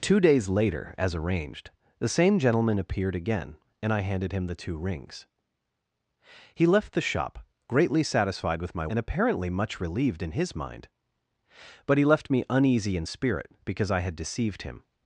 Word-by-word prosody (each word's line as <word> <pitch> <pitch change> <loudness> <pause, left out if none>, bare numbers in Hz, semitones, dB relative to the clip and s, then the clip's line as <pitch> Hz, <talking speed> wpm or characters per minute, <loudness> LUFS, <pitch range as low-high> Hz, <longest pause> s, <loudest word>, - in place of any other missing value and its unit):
Two 195 +2 +5
days 140 - +6
later, 105 +1 0
as 95 -1 -1
arranged, 85 -2 -5 0.3
the 115 - -1
same 190 - +5
gentleman 115 - +3
appeared 95 0 -3
again 85 -4 -4 0.3
and 110 0 +1
I 105 - +1
handed 95 -1 -3
him 95 -2 -3
the 90 - -6
two 90 - -8
rings. 90 +3 -8 1.3
"He 165 - +4
left 205 +5 +4
the - - +1
shop, - - -3 0.2
greatly 160 - +3
satisfied 95 - 0
with 90 - -7
my 80 -4 -4
and 115 - -1
apparently 90 -5 0
much 95 +4 -3
relieved 95 - -2
in 85 - -5
his 175 - -3
mind. 65 -5 -9 1.0
But 140 0 +4
he 145 - +6
left 150 0 +4
me 125 -3 +2
uneasy 120 -7 +3
in 80 -2 -5
spirit - - -3
because - - -3
I 90 - +2
had 90 -2 -5
deceived 100 +6 -4
him. - - -11
100 Hz, 175 wpm, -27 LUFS, 90-125 Hz, 1.3 s, days